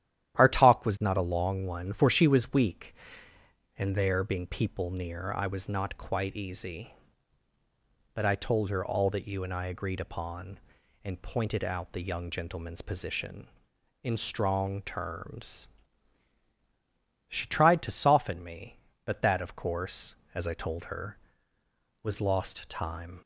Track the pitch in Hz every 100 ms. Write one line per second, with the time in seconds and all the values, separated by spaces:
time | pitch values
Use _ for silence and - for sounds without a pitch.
0 | _ _ _ - 131 - 131 117 113 101
1 | 104 95 87 87 90 95 95 87 92 104
2 | 135 - 156 135 - 143 110 - - -
3 | - - - - _ _ _ - 98 98
4 | 95 92 98 92 90 - 107 - 87 92
5 | 87 85 95 98 98 95 - 101 98 -
6 | - 95 98 104 95 90 95 82 120 -
7 | _ _ _ _ _ _ _ _ _ _
8 | _ - 104 101 - 113 98 95 - 101
9 | 98 98 - 98 92 90 90 87 98 90
10 | 80 - 85 85 92 98 - _ _ _
11 | 98 90 - 123 110 101 95 90 87 92
12 | 90 87 87 90 85 87 82 85 - 87
13 | 85 - 98 95 - _ _ _ _ _
14 | 131 113 - - 98 95 95 98 - -
15 | 85 82 - - - - - _ _ _
16 | _ _ _ _ _ _ _ _ _ _
17 | _ _ _ - - - 160 170 - -
18 | 139 147 - 85 85 85 98 - _ _
19 | - - 107 92 90 - 90 85 92 -
20 | - - _ - 90 82 82 82 - 85
21 | 95 - _ _ _ _ _ _ _ _
22 | 110 - 101 95 - - - - 82 82
23 | 85 87